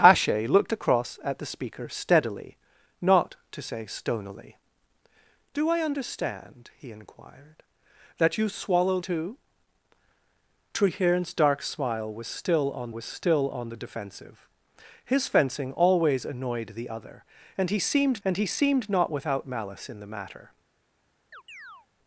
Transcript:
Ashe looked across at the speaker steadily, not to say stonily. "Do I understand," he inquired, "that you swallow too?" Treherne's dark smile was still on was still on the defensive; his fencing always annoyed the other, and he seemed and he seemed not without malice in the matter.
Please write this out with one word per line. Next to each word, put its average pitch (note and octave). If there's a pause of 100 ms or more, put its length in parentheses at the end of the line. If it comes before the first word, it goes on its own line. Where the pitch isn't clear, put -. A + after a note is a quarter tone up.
Ashe A#2+
looked F#3
across B2+
at C#3+
the D3+
speaker -
steadily, B2 (460)
not F3+ (160)
to -
say A2+
stonily. G#2+ (960)
"Do D#4
I E4+
understand," D#3
he C3
inquired, C3+ (560)
"that E3
you G#3+
swallow F#3
too?" F3 (1400)
Treherne's F3+
dark C#3+
smile A2
was A2+
still D3
on A#2+
was A2+
still D3+
on A#2+
the A#2
defensive; G#2+ (560)
his C4
fencing C3+
always E3
annoyed A#2+
the A#2
other, A2+ (360)
and F#3
he G3
seemed C#4
and F#3+
he G3
seemed C#4
not F#3
without C#3
malice G#2+
in G#2+
the G#2
matter. - (1500)